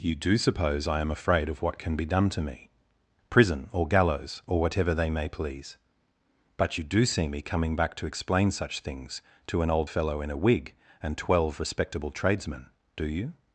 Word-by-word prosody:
You 85 -3 0
do 90 +9 +2
suppose 75 -8 +1
I 75 -2 +1
am 75 0 -1
afraid 80 0 +2
of 80 -3 -6
what - - -1
can 80 - -4
be 80 +1 -2
done 95 +4 +3
to 95 - -3
me? 70 -5 -9 0.6
Prison 85 - +5
or 85 -3 0
gallows 75 -6 +2
or 90 - +1
whatever 85 +1 +1
they 80 -1 0
may 75 -1 -2
please. 70 -3 -8 0.8
But - - 0
you 85 - -5
do 105 +11 +4
see 105 -9 +1
me 70 0 -6
coming 80 0 -2
back 80 0 0
to - - -6
explain 95 +1 +1
such - - -4
things 65 -1 -9 0.3
to 85 - 0
an 80 - +1
old 80 -2 +1
fellow 75 -2 -2
in 75 0 -6
a 70 - -5
wig 115 +10 +2 0.3
and 75 0 -4
twelve 80 -5 +1
respectable 75 +1 -3
tradesmen, 65 -1 -2 0.3
do 75 - -4
you? 95 - -4
80 Hz, 200 wpm, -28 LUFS, 75-90 Hz, 0.8 s, Prison